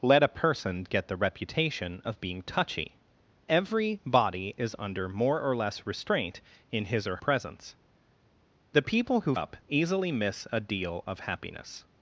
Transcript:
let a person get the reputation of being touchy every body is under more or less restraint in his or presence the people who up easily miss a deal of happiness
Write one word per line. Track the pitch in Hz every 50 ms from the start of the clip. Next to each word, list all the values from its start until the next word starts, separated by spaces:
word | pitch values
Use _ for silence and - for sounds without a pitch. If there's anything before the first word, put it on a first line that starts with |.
let | - 127 139 147 147
a |
person | 135 - - - 165 139 - - 98 90 90 92
get | - - 101 -
the | - 95
reputation | 87 101 95 - - 104 - - 160 160 156 - - - 87 87 92 -
of | 113 110 _
being | - 92 90 92
touchy | - - - - 269 - - - - - - _ _ _ _ _ _ _ _ _ _ -
every | 160 170 196 190 220 220 214 214 214 202 _
body | 131 123 127 110 98 87 92 95 101 - -
is | 120 110 - -
under | 104 98 95 95 92 92
more | 95 104 117 131 147 160
or | - 139 127
less | 120 107 104 - - -
restraint | 104 98 - - - 214 156 101 82 - - _ - - - _ _
in | - 110 104
his | - 123 110 101
or | 101 92
presence | 90 - - 143 120 - 82 101 - - - - _ _ _ _ _ _ _ _ _ _ _ _ _ _ _ _ _ _ _ -
the | 151
people | 143 - - 180 - - 254 226
who | - 156 131
up | 101 80 - - - _ -
easily | 143 143 165 170 190 190 185 180
miss | 151 113 104 101 98 - - -
a | - 113
deal | 107 104 107 95 92 87 85 87 -
of | - 95 -
happiness | - - 90 - - 85 80 - - - - - - _ _ _